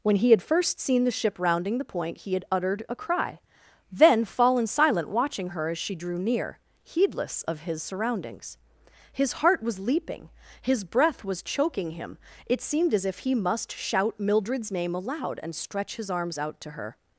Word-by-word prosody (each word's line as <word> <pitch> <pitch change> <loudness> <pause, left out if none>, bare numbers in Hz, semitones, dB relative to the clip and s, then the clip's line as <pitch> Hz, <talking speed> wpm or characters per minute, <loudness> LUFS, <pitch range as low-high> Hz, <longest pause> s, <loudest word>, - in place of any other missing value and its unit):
When 210 -1 +4
he 235 +5 +4
had 225 - +9
first 340 - +2
seen 250 -2 +2
the 250 - +3
ship 215 -3 -1
rounding 180 +5 +1
the 275 - -3
point 170 -2 -5
he 190 - -6
had 185 0 -1
uttered 190 +3 0
a 240 - -4
cry, 350 +7 -2 0.5
then 245 -8 +7
fallen 245 +2 +3
silent 230 - +3
watching 225 -4 -1
her 160 -3 -3
as 165 - -3
she 195 - -3
drew 175 0 -6
near, 230 +7 -1 0.2
heedless 385 +4 0
of 160 -2 -5
his 165 -2 -4
surroundings. 205 - -5 0.6
His 275 -1 0
heart 345 0 +4
was 225 -4 -3
leaping, 260 - -2 0.3
his 255 -5 +1
breath 260 - +2
was 190 -2 -4
choking 240 - -1
him. 165 0 -10 0.3
It 245 - 0
seemed 325 0 +1
as 195 -2 +2
if 190 -1 -3
he 260 0 0
must 220 -1 -1
shout 200 +4 0
Mildred's 215 +2 0
name 175 -1 -2
aloud 250 - -4
and 165 +1 -7
stretch 200 +5 -5
his 220 -4 -7
arms 175 -3 -3
out 150 +1 -5
to 150 - -10
her. 110 -6 -9
205 Hz, 190 wpm, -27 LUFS, 180-250 Hz, 0.6 s, had